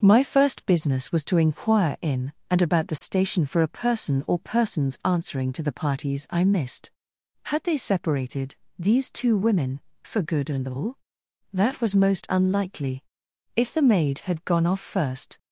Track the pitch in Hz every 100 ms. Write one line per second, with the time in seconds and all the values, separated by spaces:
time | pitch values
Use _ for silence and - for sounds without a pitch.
0 | 196 226 277 269 277 - - 170 147 131
1 | - 165 - 175 160 - - 220 165 -
2 | 156 131 127 _ _ 180 165 165 165 160
3 | - 190 190 - 143 170 160 - 240 233
4 | - 135 - 175 - 233 226 - 139 -
5 | 185 175 - 139 131 127 147 - 151 135
6 | 139 139 - 170 185 196 127 - - _
7 | _ _ _ _ - 302 - 302 - 190
8 | - 139 127 139 135 - - - 175 247
9 | 262 - 247 208 220 190 131 135 - _
10 | - 214 156 151 139 135 127 127 196 -
11 | _ _ _ _ _ 185 220 - 220 196
12 | 196 196 - 185 185 202 190 - 139 131
13 | _ _ _ _ _ - 247 320 277 196
14 | 147 139 - 170 - 170 170 190 - 196
15 | 139 131 - - _